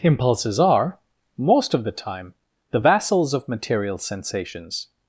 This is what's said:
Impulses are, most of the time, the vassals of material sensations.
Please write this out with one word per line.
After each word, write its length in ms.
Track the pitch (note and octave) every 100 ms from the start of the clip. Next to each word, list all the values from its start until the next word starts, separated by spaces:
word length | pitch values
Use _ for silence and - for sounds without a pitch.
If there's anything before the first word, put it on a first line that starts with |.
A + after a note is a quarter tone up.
Impulses 560 | E3+ B2 B2 A#2 A2+ G#2
are, 400 | F#3 A2+ C#3+ - _ _ _ -
most 360 | C#3 C#4 -
of 100 | C3+
the 80 | G#2+
time, 420 | - - F#2 F#2 _ _ _ _
the 80 | B2
vassals 560 | C3 G3+ - F#3+ D3
of 140 | C3+ -
material 500 | A2+ - A2 G2+ F#2
sensations. 880 | - G2 - G2+ F2 F2 E2 - - _